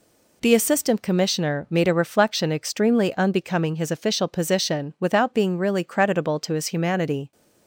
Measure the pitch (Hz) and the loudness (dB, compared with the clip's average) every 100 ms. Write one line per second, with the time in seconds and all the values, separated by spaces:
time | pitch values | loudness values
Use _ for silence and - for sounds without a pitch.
0 | _ _ _ _ 233 226 - 294 - 220 | _ _ _ _ 4 4 4 0 0 -2
1 | - 180 190 - 156 143 - 165 175 165 | 0 0 0 0 -2 -4 -2 2 2 2
2 | 170 - 214 - 160 156 - - 214 240 | 0 0 0 0 -2 -2 -6 0 2 2
3 | 190 - 190 190 - 180 160 160 160 165 | 0 0 0 0 -2 -2 -2 -2 -4 -2
4 | 220 - 175 - 165 190 - 151 143 - | -2 -2 -2 -2 0 0 0 -4 -6 -4
5 | 180 202 254 - 190 180 196 196 170 - | 0 2 2 0 0 0 0 -2 -4 0
6 | 202 175 156 151 - 156 - 196 170 190 | 0 0 -2 -4 -2 -4 -2 -2 -2 -2
7 | 160 143 143 _ _ _ | -2 -4 -6 _ _ _